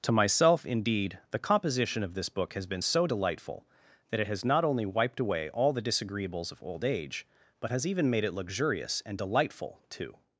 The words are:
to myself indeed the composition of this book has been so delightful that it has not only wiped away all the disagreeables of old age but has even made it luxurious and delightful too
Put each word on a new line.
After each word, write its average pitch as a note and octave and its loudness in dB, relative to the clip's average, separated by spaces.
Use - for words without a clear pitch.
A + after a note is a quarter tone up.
to - 2
myself A#2+ 6
indeed A2 0
the - -4
composition B2+ 0
of F2+ -4
this F#2+ -4
book - -2
has G2 -4
been F#2 -4
so E3+ 2
delightful G2 -2
that G#2+ 0
it G2+ 0
has G#2 -4
not D3 4
only C3+ 2
wiped A2 0
away F2 0
all C3+ 2
the B2 -2
disagreeables G2 -4
of - -18
old E2+ -6
age F#2 -4
but A2+ -4
has B2+ -2
even F3+ 2
made A2 2
it F#2 -2
luxurious F#2+ -2
and G2+ -6
delightful G#2+ -2
too - -10